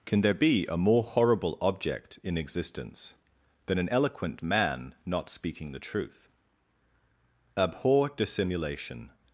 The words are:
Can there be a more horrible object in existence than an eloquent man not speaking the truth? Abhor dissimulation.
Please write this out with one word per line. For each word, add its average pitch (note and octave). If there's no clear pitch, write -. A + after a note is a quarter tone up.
Can G#2
there G2+
be B2
a E2+
more A2
horrible A2+
object F2+
in F2
existence -
than F#2
an F2+
eloquent B2
man D#2
not F2+
speaking D#2
the C2+
truth? -
Abhor C3
dissimulation. D#2+